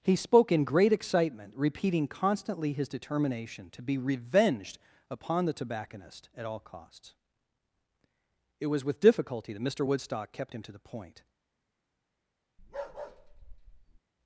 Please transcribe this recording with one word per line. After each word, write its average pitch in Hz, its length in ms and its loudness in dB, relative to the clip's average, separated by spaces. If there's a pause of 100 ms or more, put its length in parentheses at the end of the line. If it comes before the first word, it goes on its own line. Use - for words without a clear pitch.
He 190 120 4
spoke - 360 6
in 156 140 4
great 175 280 4
excitement, 143 640 0
repeating 151 520 0
constantly 190 640 -2
his 135 160 -4
determination 127 840 -4
to - 100 -18
be 135 160 -2
revenged 127 800 2 (320)
upon 170 360 -2
the 156 80 0
tobacconist 107 840 -10
at 117 100 -10
all 110 140 -8
costs. - 540 -20 (1500)
It 156 80 -4
was 147 160 -2
with 139 160 -4
difficulty 135 520 4
that 101 100 -8
Mister 139 220 -2
Woodstock 131 500 -2
kept - 240 -10
him 113 80 -10
to - 80 -16
the 104 80 -18
point. - 460 -14 (3000)